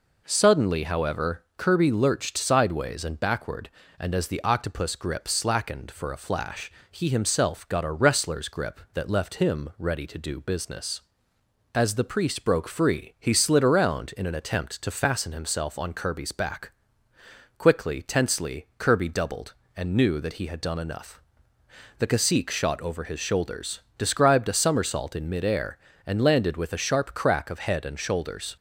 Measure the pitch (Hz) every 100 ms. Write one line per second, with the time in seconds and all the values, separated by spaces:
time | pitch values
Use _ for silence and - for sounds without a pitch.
0 | _ _ - - 208 190 101 82 76 82
1 | 78 78 80 85 _ - - 180 160 107
2 | 135 - - - - 131 110 80 65 65
3 | 82 78 98 117 - - - _ - -
4 | 92 90 87 92 104 120 101 - 87 -
5 | 85 78 - - 113 113 - 71 67 -
6 | 71 69 - 90 53 - - - _ -
7 | 170 123 104 - 101 80 - 87 78 80
8 | 139 - - 73 - - 67 - - -
9 | - 101 90 - 180 80 73 - 85 78
10 | 71 80 76 69 - 90 - 57 - -
11 | _ _ _ _ _ _ _ 120 113 104
12 | 123 - 175 - - 85 - - 160 76
13 | - _ - 110 - 151 131 175 139 69
14 | 67 - 90 80 - 101 67 - - -
15 | 139 127 - 80 80 - 76 - 87 85
16 | 92 82 71 - 90 - - _ _ _
17 | _ _ - - - _ 165 160 - 71
18 | - 135 127 - 78 64 - _ - 107
19 | 87 87 82 67 - _ _ - 90 104
20 | 120 76 80 - 85 80 85 82 80 -
21 | - - _ _ _ _ _ - - _
22 | 113 117 - 151 - - 85 73 85 82
23 | 78 80 - 98 87 - - - _ -
24 | 104 - 139 135 110 - 160 143 90 71
25 | 64 85 80 87 95 98 57 - - _
26 | - 104 139 147 92 78 82 85 - 135
27 | 143 - 135 80 - - - 85 73 73
28 | - 92 78 50 - -